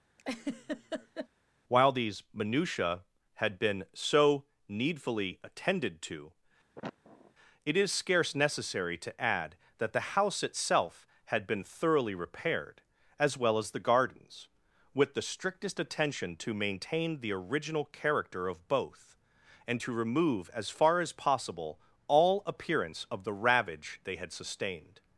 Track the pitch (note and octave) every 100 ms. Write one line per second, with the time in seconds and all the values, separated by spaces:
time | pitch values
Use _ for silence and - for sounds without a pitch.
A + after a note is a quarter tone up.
0 | _ _ - A#3 - - - C#4+ _ D#4+
1 | - - - _ _ _ _ B2 C#3 B2+
2 | A2 G2 - G#2 G#2+ B2+ F3+ - F2+ F2+
3 | - _ _ - A2 F#2+ A2 G2 - -
4 | - D3 D3 C#3+ _ _ - G#2 C#3 D3+
5 | - A2 F#2+ F2 - - - F#3+ A#2 D#2+
6 | - D#2+ D2+ _ _ _ _ - F2 _
7 | - - - _ - _ D3+ E3 G3 -
8 | - F3+ D3+ D3 D3 - - G#2+ F2 E2+
9 | - - A#2+ F#2+ D#2+ - _ _ A2 B2
10 | - G3 G3+ - C#3+ - - E3+ E2+ -
11 | _ _ - A2+ F#2+ G#2 F2+ - E3 D#3
12 | A#2 F#2 E2+ - E3 A2+ C#2+ - _ _
13 | _ _ D3 C3 A#2+ A2 G#2 - G#2+ A#2+
14 | B2 - - - - _ _ _ _ C3
15 | C3+ A2+ - - F#3+ - G3 - D#3+ -
16 | D3+ C3 F#2 E2+ - G#2 G#2 F#2+ - D#3+
17 | E3 D3+ A#2 F#2+ F2+ D3 D3+ D#3 C#3 -
18 | D3 C#3 - F#2+ F#2 E2+ _ C3+ D2+ -
19 | - _ _ _ - - - A#2+ - A#2
20 | A2+ C3+ E3+ G#2+ E2+ - G2+ - D#3 F3
21 | D#3+ - D3 C3 - F2 D#2+ - _ _
22 | - D3 F3+ G3 - - - D3 E2+ D#2
23 | - G#2+ G2+ G2+ A#2+ B2 G2+ D#2 D2+ -
24 | - F2 F2 - F2+ - G#2 E2+ - -
25 | _